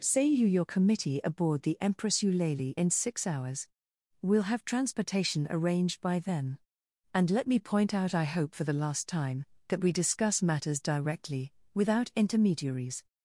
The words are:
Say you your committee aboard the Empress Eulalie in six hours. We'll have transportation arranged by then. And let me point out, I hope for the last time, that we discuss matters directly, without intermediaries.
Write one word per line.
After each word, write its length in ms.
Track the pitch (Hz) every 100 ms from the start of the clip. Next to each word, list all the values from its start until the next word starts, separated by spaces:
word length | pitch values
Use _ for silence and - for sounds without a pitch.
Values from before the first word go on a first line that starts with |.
Say 220 | - 262
you 220 | 285 277 220
your 180 | 185
committee 560 | 170 190 190 220 151 135
aboard 380 | - 156 165 147
the 160 | 156 160
Empress 440 | 202 196 214 -
Eulalie 520 | 202 180 165 135 131 -
in 120 | 175
six 380 | - 240 - 196
hours. 400 | 143 127 135 - _ _ _ _ _
We'll 220 | 185 214
have 220 | 190 233
transportation 800 | - 240 269 - 202 196 180 156 147
arranged 500 | 165 170 175 180 -
by 200 | 180 180
then. 380 | 180 165 135 135 _ _ _ _ _
And 160 | 190 175
let 200 | 208 254
me 100 | 247
point 340 | - 208 208
out, 220 | 202 185
I 80 | 175
hope 320 | 151 170 151
for 80 | -
the 100 | 151
last 360 | 147 151 143 -
time, 360 | 170 135 131 143 - -
that 140 | 190
we 100 | 180
discuss 520 | 170 170 - 220 -
matters 360 | 175 151 156 147
directly, 720 | - 147 147 151 - 135 131 _ _
without 380 | 202 208 220 247
intermediaries. 920 | - 208 220 208 160 139 127 123 - _ _